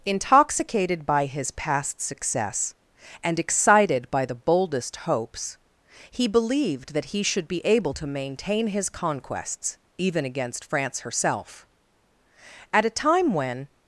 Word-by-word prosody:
Intoxicated 200 - +3
by 145 -1 +2
his 135 -1 -5
past 140 -2 -2
success, - - -2 0.5
and 170 -1 0
excited 180 - +5
by 135 -1 0
the 125 -1 -9
boldest 165 -5 +1
hopes, - - -3 0.5
he 250 0 0
believed 225 - 0
that 150 -1 -3
he 205 - -2
should 195 -4 0
be 175 0 -5
able 215 -10 +3
to 150 +2 -8
maintain 140 +11 -3
his 200 -2 -1
conquests, 150 -7 -5 0.2
even 175 -3 0
against 130 -2 -5
France - - -2
herself. - - -3 1.0
At 215 +3 +5
a 225 - -1
time 320 -1 +3
when 130 -1 -4
170 Hz, 130 wpm, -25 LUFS, 140-210 Hz, 1.0 s, excited